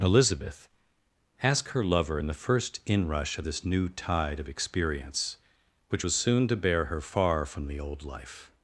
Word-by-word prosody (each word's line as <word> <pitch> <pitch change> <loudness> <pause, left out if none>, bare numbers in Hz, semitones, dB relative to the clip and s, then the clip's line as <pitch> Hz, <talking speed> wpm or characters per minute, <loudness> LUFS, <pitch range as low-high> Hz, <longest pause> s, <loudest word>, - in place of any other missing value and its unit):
Elizabeth 100 +1 +4 0.8
ask 140 +2 +3
her 125 -5 0
lover 85 -4 +2
in 75 +1 -3
the 80 - -3
first 125 +9 0
inrush 80 -8 0
of - - -7
this 80 +3 -5
new 90 0 +1
tide 80 -5 -2
of 75 - -8
experience 70 -1 -2 0.5
which - - -2
was - - 0
soon 120 0 +4
to 120 - +2
bear 85 -5 +2
her 80 -3 -4
far 85 -3 +1
from 70 0 -8
the 70 0 -7
old 75 0 -9
life. 70 -3 -13
85 Hz, 175 wpm, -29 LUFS, 75-100 Hz, 0.8 s, Elizabeth